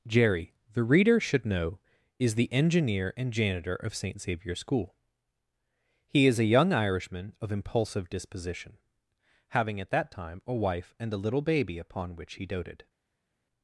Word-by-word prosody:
Jerry, 110 -7 +3 0.2
the 120 - +1
reader 200 - +7
should 140 - 0
know, 95 -2 -2 0.4
is 120 -4 +1
the 120 +1 +1
engineer 130 - +2
and 125 -1 -4
janitor 95 -5 0
of 110 0 -7
Saint 100 0 -6
Xavier 90 -3 -6
School. - - -3 1.1
He 140 -2 +5
is 120 -3 +5
a 115 - +4
young 130 - +6
Irishman 95 - -1
of 110 -2 -6
impulsive 100 -1 -2
disposition, 90 -2 -9 0.7
having 110 -4 0
at 95 - -10
that - - 0
time 85 +2 -12
a 125 - -4
wife 95 -6 -2
and 115 -1 -6
a 105 - -2
little 110 +8 -1
baby 140 - 0
upon 90 +1 -9
which 80 - -13
he 95 - -9
doted. 90 -3 -8
105 Hz, 160 wpm, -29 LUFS, 90-120 Hz, 1.1 s, reader